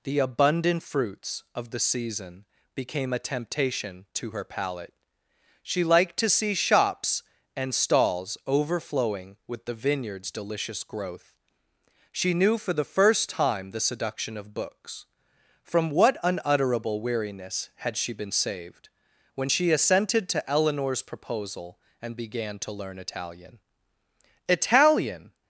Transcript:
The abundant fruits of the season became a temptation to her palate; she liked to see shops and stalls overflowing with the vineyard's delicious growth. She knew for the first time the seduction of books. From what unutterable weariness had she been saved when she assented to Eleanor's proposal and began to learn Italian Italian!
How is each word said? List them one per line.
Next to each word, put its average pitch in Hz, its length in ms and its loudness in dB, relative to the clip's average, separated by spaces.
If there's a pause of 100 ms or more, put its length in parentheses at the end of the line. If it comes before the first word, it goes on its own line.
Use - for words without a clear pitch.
The 143 160 0
abundant 151 640 4
fruits - 600 -4 (100)
of 120 160 -6
the 120 100 -6
season 107 680 -4 (280)
became 131 400 -4
a 123 60 0
temptation 120 840 -4 (100)
to 110 160 -4
her 101 160 -6
palate; 92 480 -6 (680)
she - 220 -2
liked 170 360 6
to 220 100 2
see 214 260 0
shops - 680 2 (360)
and 131 180 -4
stalls 101 640 2 (100)
overflowing 135 960 -2
with 120 200 -8
the 120 100 -4
vineyard's 113 560 -4
delicious 104 540 -6
growth. 95 500 -8 (800)
She 180 200 0
knew 196 240 4
for 190 160 -4
the 151 140 0
first 208 420 4
time 101 420 0
the 110 100 -6
seduction 113 560 -4
of 104 180 -12
books. - 500 -10 (600)
From 165 260 0
what 208 320 6
unutterable 131 800 0
weariness 104 720 -4
had 117 220 -6
she - 160 -4
been 104 180 -8
saved 92 560 -4 (460)
when 135 160 -2
she 175 240 2
assented 196 560 2
to - 220 -4
Eleanor's 143 540 2
proposal 101 760 -8 (220)
and 117 160 -8
began 110 420 -6
to - 120 -8
learn 95 280 -8
Italian 87 600 -10 (880)
Italian! 180 840 4 (180)